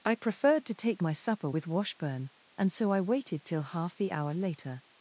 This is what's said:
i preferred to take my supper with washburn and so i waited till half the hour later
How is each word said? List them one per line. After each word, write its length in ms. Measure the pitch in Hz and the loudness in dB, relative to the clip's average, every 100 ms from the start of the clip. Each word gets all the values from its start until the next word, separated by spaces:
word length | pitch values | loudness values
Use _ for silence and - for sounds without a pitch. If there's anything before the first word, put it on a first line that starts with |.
i 120 | 226 | 2
preferred 500 | 226 226 - 277 311 | 2 0 4 4 4
to 80 | 302 | 0
take 300 | 214 226 214 | -2 0 2
my 100 | 165 | 0
supper 400 | 156 - 220 147 | 0 -2 -2 0
with 180 | 156 160 | -2 0
washburn 640 | 170 208 - 151 131 135 _ _ - | -2 -2 -4 -4 -4 -8 _ _ 0
and 120 | 190 | 0
so 200 | - 208 | 2 2
i 100 | 196 | 2
waited 420 | 185 262 - 156 | 2 0 -2 -6
till 180 | - 160 | -2 -4
half 340 | 139 170 175 - | -2 -4 -4 -2
the 160 | 196 | -2
hour 220 | 151 147 | -2 -2
later 480 | 160 190 156 139 127 _ _ | -2 -2 -4 -8 -10 _ _